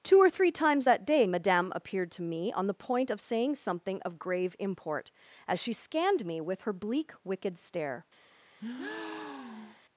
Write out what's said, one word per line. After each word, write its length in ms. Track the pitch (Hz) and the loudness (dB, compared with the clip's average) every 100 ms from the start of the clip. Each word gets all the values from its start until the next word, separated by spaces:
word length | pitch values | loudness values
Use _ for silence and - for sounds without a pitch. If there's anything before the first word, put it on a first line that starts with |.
Two 140 | - 392 | 8 8
or 140 | 381 | 8
three 200 | - 370 | 6 2
times 360 | - 311 285 | 4 2 4
that 200 | 262 208 | 4 2
day 220 | 190 302 202 | 4 4 4
Madame 460 | 175 180 180 180 | 2 2 2 2
appeared 340 | 175 - 190 175 | -6 -6 -4 -4
to 100 | - | -4
me 300 | 170 165 190 | -6 -2 -2
on 140 | - 196 | -2 -2
the 60 | |
point 380 | 190 - 247 254 | -4 -2 0 0
of 80 | 202 | -2
saying 360 | - 226 254 | -2 0 0
something 460 | 285 - 175 190 190 | -2 -4 -4 -4 -6
of 140 | - 170 | -8 -8
grave 380 | 180 180 185 - | -2 0 -2 -2
import, 540 | 196 180 165 147 - _ - - | -4 -4 -4 -4 -6 _ -20 -14
as 160 | - 180 | -4 -4
she 120 | - | -2
scanned 520 | 220 - 311 370 381 | -6 -4 0 2 0
me 140 | 180 160 | -2 -6
with 220 | 156 185 | -4 -4
her 120 | - | -4
bleak 380 | 185 208 269 302 - | -6 -4 -4 -4 -12
wicked 340 | 180 190 202 175 | -8 -4 -4 -6
stare. 460 | - 175 147 127 - _ _ _ _ _ 220 254 381 440 320 311 311 277 247 220 214 - _ | -8 -6 -6 -6 -12 _ _ _ _ _ -12 -10 -10 -10 -10 -10 -12 -14 -14 -16 -18 -20 _